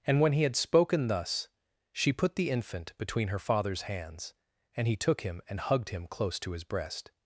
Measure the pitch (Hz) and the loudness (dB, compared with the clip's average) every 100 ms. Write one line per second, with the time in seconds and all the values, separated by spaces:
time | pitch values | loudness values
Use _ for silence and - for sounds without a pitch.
0 | - 139 151 143 147 123 - 165 170 170 | 4 4 6 4 2 0 4 6 6 2
1 | 120 95 85 - - _ _ _ _ - | 2 0 -2 -6 -8 _ _ _ _ 0
2 | - - 180 - 165 123 - 92 85 - | 0 2 0 0 0 0 -2 -8 -10 -8
3 | 107 117 104 98 - 110 101 92 - 95 | -4 -2 0 -2 0 0 0 -4 -6 -8
4 | 80 80 - _ _ _ _ - 117 110 | -8 -12 -14 _ _ _ _ -2 0 2
5 | - 156 98 87 - 98 - 131 107 90 | 0 0 -2 -8 -8 -8 0 0 0 -8
6 | 87 - 101 - 95 85 85 98 80 - | -8 -4 -4 -2 -6 -8 -4 -6 -6 -10
7 | - _ | -14 _